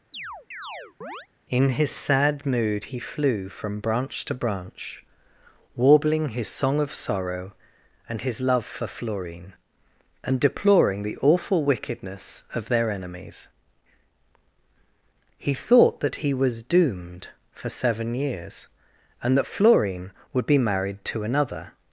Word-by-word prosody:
In 130 +2 +3
his 145 +3 +1
sad 145 +1 +3
mood 110 -6 0
he 125 - -8
flew 120 -8 -2
from 105 +1 -7
branch 115 +5 -2
to - - -2
branch, 100 -7 -6 0.7
warbling 150 +4 +5
his 120 -1 -4
song 140 +2 0
of 150 -2 -1
sorrow 95 0 -4 0.5
and 115 -2 -6
his 125 -4 -3
love 125 -2 +1
for 115 - -6
Florine, 95 -3 -7 0.7
and 130 0 0
deploring 145 - +4
the 105 - -5
awful 165 +2 +3
wickedness 110 -8 -3
of 115 -2 -5
their 115 -2 +2
enemies. 90 -2 -9 1.9
He 140 - -1
thought 240 - +5
that 145 - -1
he 145 -2 -1
was 125 -3 0
doomed 95 - 0 0.2
for - - -7
seven 115 -1 0
years, 130 -11 -3 0.6
and 130 +2 +3
that 135 - +2
Florine 100 - +3 0.2
would 125 - 0
be 145 -2 +5
married 100 -4 -1
to 110 - -1
another. 130 +4 -2
120 Hz, 125 wpm, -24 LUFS, 100-140 Hz, 1.9 s, warbling